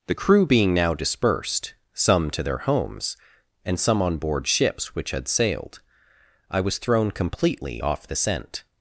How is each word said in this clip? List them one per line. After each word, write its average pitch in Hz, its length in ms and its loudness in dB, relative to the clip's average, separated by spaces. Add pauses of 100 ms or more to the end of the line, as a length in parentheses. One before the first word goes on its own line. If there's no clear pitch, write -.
The 87 80 0
crew 196 300 6
being 110 280 4
now 85 200 2
dispersed, - 800 -2 (200)
some 85 380 2
to - 120 -6
their 67 160 -4
homes, 107 580 -4 (460)
and 92 160 -2
some 107 220 2
on 87 160 0
board 73 300 -2
ships - 480 0
which - 160 -6
had 67 160 -6
sailed, - 520 -2 (720)
I 95 120 0
was 95 180 -2
thrown 110 320 2
completely 82 680 -2
off 71 260 -2
the 76 100 -6
scent. - 480 -4 (180)